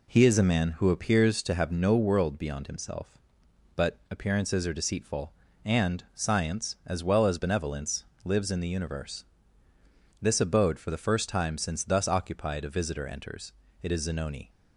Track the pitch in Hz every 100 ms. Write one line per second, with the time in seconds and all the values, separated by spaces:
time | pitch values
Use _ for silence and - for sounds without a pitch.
0 | _ 113 127 110 92 82 82 80 95 82
1 | - 113 113 107 - 87 78 85 92 117
2 | 104 101 82 73 78 69 69 - - -
3 | - _ _ _ _ _ _ - 85 -
4 | _ - 101 101 95 95 87 76 - 95
5 | - 73 71 _ _ _ 107 120 92 87
6 | - - - 104 80 90 - - - 90
7 | 85 104 107 87 90 101 76 71 71 -
8 | - _ 87 104 98 90 87 92 82 71
9 | 64 - - _ _ _ _ _ _ _
10 | _ _ 104 - 87 110 95 73 - 80
11 | - 110 - 95 82 78 - 80 - 95
12 | 98 90 - 85 78 73 73 90 80 78
13 | 67 69 - - - - _ _ 87 85
14 | 78 80 78 69 - _ _